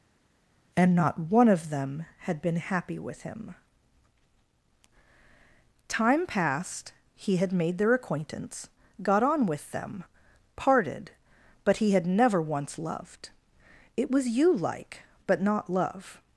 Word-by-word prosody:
And 180 0 +6
not 175 0 +2
one 220 +9 +6
of 165 -5 +2
them 140 +2 -6 0.2
had 175 -6 -5
been 170 0 -1
happy 175 -1 -4
with - - -11
him. - - -13 2.3
Time 255 +10 +2
passed, - - -3 0.2
he 195 -4 -1
had 190 +1 -1
made 175 -1 0
their 215 +4 +4
acquaintance, 155 - -5 0.3
got 200 0 +3
on 280 0 +3
with 150 -6 -5
them, 200 -5 -9 0.5
parted, 270 -2 +1 0.5
but 200 -2 +3
he 215 -2 +2
had 185 -2 +2
never 195 -1 +4
once 150 -2 -5
loved; 160 0 -10 0.7
it - - -2
was 270 0 +1
you 285 +10 +4
like, - - -6 0.2
but 190 -3 +2
not 205 -1 0
love. 185 +1 -4
190 Hz, 130 wpm, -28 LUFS, 170-225 Hz, 2.3 s, And